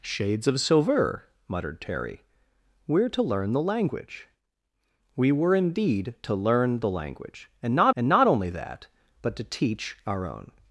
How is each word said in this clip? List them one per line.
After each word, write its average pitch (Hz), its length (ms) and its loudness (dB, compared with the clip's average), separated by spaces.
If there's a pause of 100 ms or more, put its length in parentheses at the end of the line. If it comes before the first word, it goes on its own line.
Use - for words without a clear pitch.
"Shades 107 460 -2
of 131 120 0
Sauveur!" 165 640 2 (220)
muttered 82 320 -6
Terry. 60 440 -6 (640)
"We're 196 220 2
to 254 120 -2
learn 104 300 0
the 135 100 2
language!" 196 640 -4 (880)
We 131 160 4
were 160 220 2
indeed 175 720 0
to - 100 -2
learn 120 460 2
the 113 100 0
language, 76 600 -8 (120)
and 120 140 0
not 202 200 4
and 123 140 0
not 233 200 4
only 101 240 2
that, - 360 -12 (340)
but 120 140 -2
to 120 80 -8
teach - 540 -4 (100)
our 95 180 -2
own. 53 260 -10 (200)